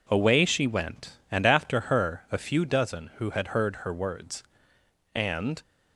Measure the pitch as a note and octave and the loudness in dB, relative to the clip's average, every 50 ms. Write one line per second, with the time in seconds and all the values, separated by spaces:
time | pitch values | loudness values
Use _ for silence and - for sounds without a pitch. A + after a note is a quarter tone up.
0 | _ - G#2+ G2+ G2+ A2 A#2+ D3 F3 - - - D3 B2 A2 G2 E2 E2 - - | _ 2 2 4 6 6 6 6 4 2 2 0 0 0 0 -2 -4 -4 -10 -12
1 | - - - _ _ _ G#2 F#2+ G2 A2+ C#3 D#3 - - - A#2 - - C3+ A#2+ | -18 -20 -20 _ _ _ -2 4 4 6 6 6 2 0 -4 -4 0 2 2 2
2 | F#2+ E2+ E2 - - _ - - - - C3+ D#3 F3 C3+ C#3 C3+ B2+ - - E2+ | 2 0 -4 -8 -8 _ -6 -6 -4 -2 -2 -2 0 0 0 0 0 -2 -4 -10
3 | D#2+ D#2+ - - A#2 G#2 - A2 F#2+ - - A#2 A2 G#2 G2 - - F#2 E2+ F2 | -10 -14 -10 -6 -6 -4 -2 -4 -4 -2 -2 0 0 0 -4 -6 -8 -8 -6 -4
4 | F#2+ F#2+ F2 - - E2+ - - - _ _ _ _ _ _ _ _ _ _ _ | -4 -6 -6 -8 -12 -12 -12 -14 -14 _ _ _ _ _ _ _ _ _ _ _
5 | _ _ _ A2+ A2 G2 E2 E2 G2 C3 D#3 - _ _ _ _ _ _ _ | _ _ _ -4 -2 -2 -2 -2 -2 -4 -6 -6 _ _ _ _ _ _ _